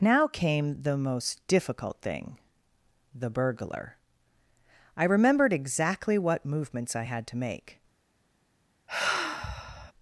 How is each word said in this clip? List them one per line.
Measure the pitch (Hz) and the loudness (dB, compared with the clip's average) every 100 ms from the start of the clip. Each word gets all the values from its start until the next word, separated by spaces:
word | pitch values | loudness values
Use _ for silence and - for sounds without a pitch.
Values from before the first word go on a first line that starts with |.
Now | 208 269 | 6 4
came | 302 - 170 151 147 143 | 2 0 0 2 0 -2
the | 147 139 | -2 0
most | 135 127 - - - | 0 -2 -4 -8 2
difficult | 185 - 123 101 - | 2 2 -6 -8 -8
thing, | 104 76 - 139 _ _ _ _ _ _ _ | -8 -8 -10 -18 _ _ _ _ _ _ _
the | 127 120 | -8 -6
burglar. | 113 131 113 101 - - - _ _ _ _ _ _ _ _ _ - | 0 -2 -2 -8 -8 -12 -20 _ _ _ _ _ _ _ _ _ 0
I | |
remembered | 175 202 247 277 269 | 4 6 6 6 4
exactly | 165 135 - 160 190 - 208 | 2 -2 0 0 0 0 2
what | 170 165 | 2 0
movements | 143 151 147 123 120 | -2 -4 -4 -6 -4
I | 117 | -4
had | 117 117 113 | -4 -6 -6
to | 120 | -6
make. | 123 92 - - _ _ _ _ _ _ _ _ _ _ - - - - - - - - - - - _ | -4 -6 -12 -20 _ _ _ _ _ _ _ _ _ _ -10 -4 0 0 -2 -6 -8 -10 -12 -16 -18 _